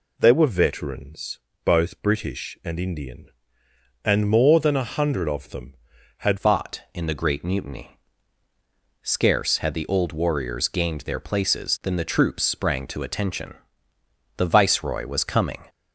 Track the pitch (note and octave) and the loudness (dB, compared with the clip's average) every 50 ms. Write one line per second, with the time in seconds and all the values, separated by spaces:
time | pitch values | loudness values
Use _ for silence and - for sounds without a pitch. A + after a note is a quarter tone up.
0 | _ _ _ _ A2 A#2 C3 D#3 D#3+ C3 G2 F2 E2+ D2+ - - - C#2 C2+ C2+ | _ _ _ _ 6 6 6 6 4 2 4 2 2 2 2 -4 -6 -6 -6 -8
1 | C2+ C#2+ D#2 - - - - _ _ _ _ _ _ F#2+ F2 E2 E2+ - - _ | -10 -14 -14 -14 -14 -14 -14 _ _ _ _ _ _ 2 4 4 2 0 -6 _
2 | - G#2 G#2+ - - D#2 B1 - - - - _ - F2 E2 E2 F2+ F#2 E2+ D2+ | 0 0 0 0 -2 -8 -8 -8 -12 -12 -14 _ -8 -6 -4 -4 -4 -4 -4 -6
3 | C#2+ B1+ A#1+ C#2 D2+ - _ _ _ _ _ _ _ _ _ _ _ _ _ _ | -6 -8 -10 -14 -18 -20 _ _ _ _ _ _ _ _ _ _ _ _ _ _
4 | _ A2 G#2 G#2 G#2 G#2 G#2 A2+ B2+ C#3+ D#3+ E3 C#3+ D3+ C#3+ C3+ B2 - - - | _ 2 2 2 2 4 4 6 8 8 6 6 4 2 0 0 -2 -2 -2 -2
5 | D3 D3 C3+ G2 E2+ D2+ D2 C#2+ - - - B1 B1 B1+ - _ _ _ _ - | 0 0 0 0 0 -2 -2 -4 -6 -8 -10 -10 -10 -10 -18 _ _ _ _ -20
6 | - _ _ _ - G#2 G2+ G2 - G#2+ G#2 - - - - - - _ _ F2 | -20 _ _ _ 0 0 0 4 4 4 4 4 0 -6 -12 -14 -16 _ _ -6
7 | E2+ D#2+ D2+ C2+ D#2+ D#2 C#2+ C#2+ - F2 F#2+ G2 - - C2 A1 - - _ _ | -4 -4 -2 0 0 0 0 0 -2 -2 -2 -2 -2 -6 -10 -10 -12 -14 _ _
8 | _ _ _ _ _ _ _ _ _ _ _ _ _ _ _ _ _ _ _ _ | _ _ _ _ _ _ _ _ _ _ _ _ _ _ _ _ _ _ _ _
9 | _ - - - - G#2+ D#2 A1+ G#1 - - - - D#2+ D#2 E2 - - F#2+ F#2+ | _ -6 -2 2 4 4 4 2 0 -2 -4 -2 -2 -2 -2 -2 -2 0 0 0
10 | F2+ E2 D#2 D2+ E2+ E2+ D#2 C#2+ C2 B1 A#1+ B1 - - - F#2 E2+ E2+ D#2+ D2 | 0 0 -2 -2 0 0 0 0 -2 -4 -4 -4 -4 -4 -2 -2 -2 -2 -4 -4
11 | - - C2+ C2+ _ - - G2+ F#2+ - - - G2 F#2+ - - - F#2+ F#2 F2 | -6 -6 -6 -6 _ -2 -2 0 0 0 -2 -4 -2 -6 -6 -4 -2 -2 -2 -2
12 | E2 - - - C#3+ F#2 - - - - - _ - E2 C#2+ C2 C2+ - - D2 | -2 -2 2 2 2 2 2 -4 -4 -4 -4 _ -2 -2 -2 -2 -4 -8 -6 -8
13 | C#2 C2+ - - G#2 F#2+ - - - - - - _ _ _ _ _ _ _ _ | -6 -6 -4 -2 -2 -2 -4 -6 -10 -12 -14 -20 _ _ _ _ _ _ _ _
14 | _ _ _ _ _ _ _ - F#2 F2 A2 G#2+ G2+ F#2+ - - - C#2+ B1 A1 | _ _ _ _ _ _ _ -2 0 4 6 4 6 4 0 -2 -2 -4 -4 -4
15 | A#1 C2 C#2+ C2+ - - - A#2 G2 C#2+ - - - - _ _ _ _ | -6 -6 -4 -6 -6 0 0 0 0 0 -4 -10 -16 -20 _ _ _ _